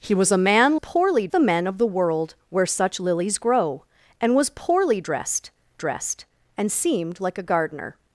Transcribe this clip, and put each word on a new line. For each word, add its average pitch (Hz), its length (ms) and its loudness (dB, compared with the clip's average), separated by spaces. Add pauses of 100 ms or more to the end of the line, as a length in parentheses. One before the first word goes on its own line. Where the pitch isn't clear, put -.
He - 140 0
was 185 160 2
a 196 60 4
man 214 380 4
poorly 311 560 0
the 370 80 2
men 180 280 2
of 190 100 -4
the 233 100 2
world 170 500 -2 (120)
where 185 180 0
such - 320 -2
lilies 180 400 -2
grow, 196 460 0 (340)
and 233 160 2
was 277 140 4
poorly 339 540 0
dressed - 480 -6 (280)
dressed, - 480 -6 (340)
and 208 140 -2
seemed 175 480 -2
like 185 180 -4
a 185 60 -10
gardener. 160 520 -2 (180)